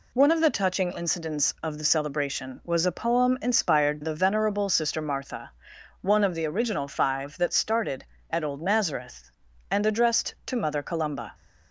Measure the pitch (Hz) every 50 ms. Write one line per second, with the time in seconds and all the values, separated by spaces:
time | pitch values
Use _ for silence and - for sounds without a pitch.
0 | _ _ _ 240 277 285 330 330 320 302 - - 196 185 - - 185 180 - 170
1 | 170 165 - 180 160 160 156 147 - - - - - 160 151 151 151 - - 156
2 | 147 147 139 151 143 139 - - 131 131 127 - - 170 170 165 160 180 170 -
3 | - 233 240 247 247 247 254 247 - 254 240 - - - 160 151 147 147 147 151
4 | 156 160 156 156 185 190 202 214 214 214 196 202 202 196 - - 156 - - 160
5 | 156 151 139 139 139 - 135 117 120 - _ _ - - - - - - - _
6 | - 185 208 208 208 190 175 165 160 151 151 202 247 233 196 156 139 139 - -
7 | 147 135 135 135 139 143 - - 175 170 - - - - 220 233 208 156 135 135
8 | - - - - - _ 156 170 156 147 143 139 160 180 208 220 196 170 147 127
9 | 123 123 - - - - _ _ _ - - - _ - 190 202 208 220 208 214
10 | 240 233 226 - - - - _ _ - 262 240 175 151 143 147 143 - 180 165
11 | 156 151 147 123 113 101 - _ _ _ _ _ _ _